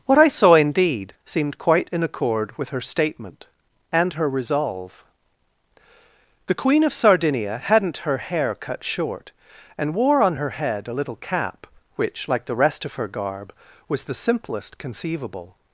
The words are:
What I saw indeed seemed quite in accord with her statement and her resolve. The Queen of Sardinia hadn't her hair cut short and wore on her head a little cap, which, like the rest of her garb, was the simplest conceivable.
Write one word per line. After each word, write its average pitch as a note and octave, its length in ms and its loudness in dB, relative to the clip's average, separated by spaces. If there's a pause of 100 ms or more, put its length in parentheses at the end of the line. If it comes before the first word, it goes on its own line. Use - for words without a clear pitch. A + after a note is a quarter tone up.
What C4+ 120 6
I D#4 100 8
saw F#3 280 8
indeed D3 580 2 (120)
seemed D3 320 -2
quite E3+ 340 2
in E3 120 -2
accord A2+ 540 -2
with - 120 -6
her C3 120 -6
statement A#2 640 -6 (460)
and E3+ 220 0
her D3+ 160 -2
resolve. B2 760 -4 (1400)
The F3+ 80 0
Queen D4 280 2
of D#4 100 0
Sardinia C#3+ 720 2
hadn't G3+ 340 0
her C#3 200 -2
hair C3+ 380 -4
cut - 280 -10
short - 480 -6 (460)
and D3+ 180 -4
wore C4+ 260 4
on F#3 140 4
her C#3+ 160 -4
head A#2 380 -4
a A#2+ 60 -6
little C3+ 220 -4
cap, - 500 -6 (300)
which, - 320 -4
like B2+ 180 -2
the B2 100 -4
rest D3 280 2
of C#3 100 -10
her A2+ 140 -4
garb, G2 440 -6 (360)
was C#3+ 160 -4
the C3+ 100 -8
simplest - 640 -4
conceivable. A#2 760 -8 (200)